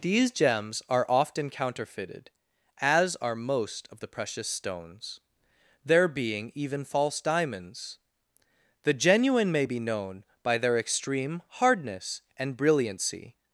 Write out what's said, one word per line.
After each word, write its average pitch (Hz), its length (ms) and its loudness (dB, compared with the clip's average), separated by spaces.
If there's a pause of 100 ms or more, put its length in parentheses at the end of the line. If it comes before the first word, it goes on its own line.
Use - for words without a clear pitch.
These 233 300 2
gems 110 600 0
are 127 200 2
often 143 420 2
counterfeited, 107 800 -8 (500)
as 165 360 2
are 120 180 -2
most 117 560 -4
of 113 80 -20
the 107 80 -10
precious - 400 -8
stones, 87 720 -10 (680)
there 165 220 6
being 117 480 -4
even 143 300 -4
false 143 360 -2
diamonds; 127 800 -4 (840)
the 151 100 2
genuine 214 580 4
may 147 140 2
be 123 160 -2
known 101 460 -6 (180)
by 120 140 2
their 120 200 2
extreme 139 680 -2
hardness 156 760 0 (140)
and 131 200 -4
brilliancy. 117 800 0 (160)